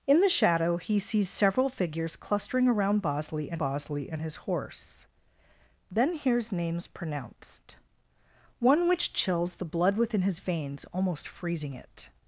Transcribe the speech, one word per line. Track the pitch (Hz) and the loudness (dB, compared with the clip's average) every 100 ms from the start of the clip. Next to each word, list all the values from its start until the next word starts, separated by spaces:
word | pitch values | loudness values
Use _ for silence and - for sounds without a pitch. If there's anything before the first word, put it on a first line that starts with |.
| - | 4
In | 302 | 4
the | 381 | 6
shadow | - 196 165 170 175 | 4 4 4 2 0
he | - 208 | 0 -2
sees | - 208 190 | 2 0 0
several | - 196 226 262 | 2 2 4 0
figures | - 175 156 165 | 0 -4 -2 -4
clustering | - - 208 - 254 254 | -6 -2 -2 0 2 2
around | 214 196 208 | 4 2 2
Bosley | 165 143 151 156 151 | 2 -2 -2 -4 -4
and | 160 | -2
Bosley | 139 143 - 147 135 | -2 -2 -4 -6 -4
and | 156 | -6
his | 160 - | -6 -6
horse; | - 170 113 - - - - _ _ _ _ _ _ _ _ | -4 -4 -4 -12 -16 -20 -20 _ _ _ _ _ _ _ _
then | 185 285 | 0 2
hears | 320 262 240 220 | 2 0 0 0
names | 175 170 170 - | -2 -2 -4 -6
pronounced, | - 160 151 - - - - - - _ _ _ _ _ _ _ _ | -8 -4 -4 -6 -14 -18 -16 -18 -20 _ _ _ _ _ _ _ _
one | 233 302 349 | 4 4 4
which | 359 - | 2 0
chills | - - 170 180 | -2 0 0 0
the | - | -4
blood | 165 170 180 202 | -4 2 2 4
within | 233 202 | 0 2
his | 185 175 | 0 0
veins | - 170 143 139 - | -4 -4 -4 -8 -6
almost | 180 190 160 - | -2 0 -2 -8
freezing | - 175 170 143 | -8 -4 -4 -4
it. | 135 - - - _ | -8 -12 -16 -16 _